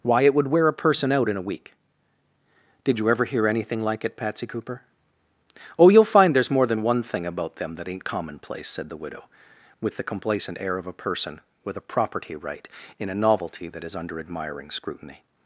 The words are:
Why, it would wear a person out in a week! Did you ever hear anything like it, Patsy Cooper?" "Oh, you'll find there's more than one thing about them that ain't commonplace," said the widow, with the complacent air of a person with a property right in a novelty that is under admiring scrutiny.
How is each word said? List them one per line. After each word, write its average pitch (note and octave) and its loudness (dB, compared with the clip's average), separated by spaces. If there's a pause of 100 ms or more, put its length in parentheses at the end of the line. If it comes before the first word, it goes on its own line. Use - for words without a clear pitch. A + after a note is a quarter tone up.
Why, A#2+ 4
it C#3 6
would C#3 2
wear D#3+ 4
a D#3 2
person D3 0
out C3 2
in G2+ -2
a F#2+ -8
week! - -8 (1080)
Did B2+ 2
you G#2+ 0
ever A#2 2
hear A2+ 0
anything A2 -2
like A2 -2
it, A2+ -6
Patsy A2 -6
Cooper?" A#2+ -10 (960)
"Oh, F3 10
you'll G#3+ 10
find F#3+ 6
there's B2+ 2
more C3+ 4
than A2 -2
one A#2 0
thing F2+ -6
about E2+ -6
them E2 -6
that E2+ -10
ain't F#2 -8
commonplace," D#2+ -8
said D2+ -6
the D#2+ -12
widow, D2+ -12 (520)
with A2 -4
the - -8
complacent G2+ -4
air F#2 -4
of F2 -10
a - -14
person E2+ -6 (240)
with G2 -8
a - -14
property F#2+ -4
right D2+ -12 (300)
in G2 -6
a F#2 -6
novelty G2+ 0
that E2 -12
is E2 -10
under E2+ -8
admiring D#2 -10
scrutiny. C#2+ -12 (240)